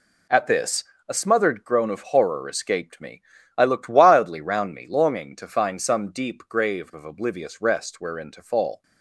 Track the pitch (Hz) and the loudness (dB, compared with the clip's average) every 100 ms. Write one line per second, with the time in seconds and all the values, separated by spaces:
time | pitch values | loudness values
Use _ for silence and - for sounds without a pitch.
0 | _ _ _ 127 - 90 - - - _ | _ _ _ 0 4 0 0 -8 -10 _
1 | - 127 185 226 190 110 - 120 113 95 | -10 -8 0 2 2 0 -2 0 0 -6
2 | - 139 98 73 67 - - 95 80 - | 2 2 2 -2 -8 -10 -4 -4 -4 -18
3 | 69 58 _ _ _ - 127 127 - 120 | -20 -20 _ _ _ 0 0 0 2 8
4 | 175 151 90 82 76 104 98 67 64 123 | 8 8 2 -8 -4 -4 -4 -10 -6 0
5 | 160 110 71 67 - - 101 92 - 113 | 0 -2 -12 -18 -6 -2 -2 -4 -4 -4
6 | 101 92 127 - - 113 107 95 76 80 | -4 -8 -8 -10 -6 -4 -2 -4 -10 -16
7 | 76 80 117 90 76 - 113 98 - - | -18 -6 -6 -6 -12 -4 -2 -2 -6 -12
8 | 87 82 76 - _ 117 85 53 _ _ | -10 -10 -12 -18 _ -4 -2 -8 _ _